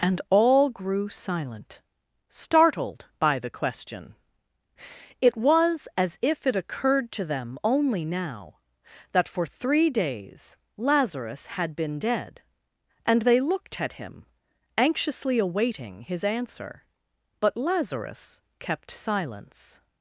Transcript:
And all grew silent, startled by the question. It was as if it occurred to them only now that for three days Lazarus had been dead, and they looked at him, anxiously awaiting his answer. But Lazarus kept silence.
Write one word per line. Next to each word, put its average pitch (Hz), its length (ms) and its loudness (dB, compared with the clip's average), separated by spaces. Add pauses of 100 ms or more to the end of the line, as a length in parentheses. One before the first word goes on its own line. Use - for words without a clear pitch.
And 185 160 2 (120)
all 254 400 6
grew 196 380 -2
silent, 147 720 -6 (440)
startled 294 760 2 (140)
by 143 220 4
the 120 100 -4
question. - 640 -6 (1040)
It 254 160 6
was 320 600 4
as 185 260 0
if 294 240 0
it 233 80 0
occurred 262 560 0
to 196 140 -4
them 131 400 -4
only 247 400 2
now 156 540 -6 (520)
that 180 160 4
for 175 180 -2
three 294 460 0
days 139 680 -6 (200)
Lazarus 196 720 -2 (120)
had 165 160 -4
been 151 240 -4
dead, 180 460 -4 (640)
and 226 160 4
they 247 180 6
looked 320 400 -4
at 139 120 -2
him, 92 340 -14 (500)
anxiously 262 640 0
awaiting 175 640 -2
his 175 200 -6
answer. 214 640 -6 (560)
But 214 160 4
Lazarus 226 840 -4 (180)
kept - 320 -6
silence. 156 880 -6 (200)